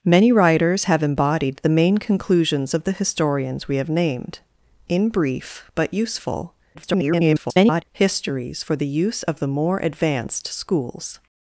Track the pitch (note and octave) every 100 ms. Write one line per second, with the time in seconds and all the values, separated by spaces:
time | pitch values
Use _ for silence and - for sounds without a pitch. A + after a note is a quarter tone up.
0 | F3 F3 A3+ A#3 F3 D#3+ E3 F#3+ - D#3+
1 | D3 C#3+ C#3+ D#3+ C3+ C3+ D#3+ D#3+ E3+ G3+
2 | - G3 - F3+ D#3+ D3 C3+ D#3+ F#3+ F#3+
3 | G3+ - D3+ C#3+ C3 C3+ - C#3 D3+ D#3+
4 | E3+ B2 - - _ _ _ _ - F3
5 | A3 G#3+ D3 B2+ - - - - D#3+ F#3+
6 | A3+ - - - F3 _ _ - - G3+
7 | C#3+ E3+ E3 D#3 - F#3 G#3 E3 - -
8 | G3 - - C3+ B2 D3 - D3 C#3+ D3
9 | G3 - - D3 C#3 C#3 D#3+ F#3+ E3 -
10 | D#3+ C3+ G#2 - - - - E3+ A#2+ -
11 | - - _ _